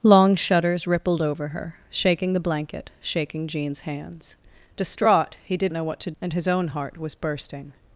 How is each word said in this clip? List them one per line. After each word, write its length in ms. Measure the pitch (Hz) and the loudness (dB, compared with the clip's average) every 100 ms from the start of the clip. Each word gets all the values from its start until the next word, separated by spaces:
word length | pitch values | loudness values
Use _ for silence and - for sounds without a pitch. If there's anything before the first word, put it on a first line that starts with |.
Long 320 | 220 196 190 | 8 8 8
shudders 520 | 190 - 175 175 175 175 | 4 4 2 2 -2 0
rippled 340 | 175 175 170 | 0 0 0
over 280 | 151 151 147 | 0 -2 -6
her, 260 | 151 170 - _ | -8 -10 -14 _
shaking 420 | - 190 175 185 | -2 0 2 0
the 60 | 185 | 0
blanket, 500 | 170 151 151 - - _ | 0 -2 -4 -10 -14 _
shaking 460 | - 170 147 156 160 | -6 -4 -4 -6 -6
Jean's 340 | 156 147 143 | -4 -4 -6
hands. 540 | - 147 160 165 - - - - _ | -8 -10 -10 -14 -18 -20 -20 -20 _
Distraught, 640 | - 185 - 220 180 151 - | -8 -6 2 4 4 2 -8
he 140 | - 185 | -6 -2
did 160 | 190 | -2
know 100 | 165 | -2
what 160 | 160 - | -6 -6
to. 100 | - 156 | -8 -6
And 140 | 180 | -4
his 140 | 175 175 | -2 0
own 220 | 180 170 | 0 -2
heart 300 | 143 139 165 | -4 -8 -8
was 180 | 156 | -10
bursting. 580 | - 156 147 - 143 143 - _ | -6 -6 -4 -6 -10 -14 -20 _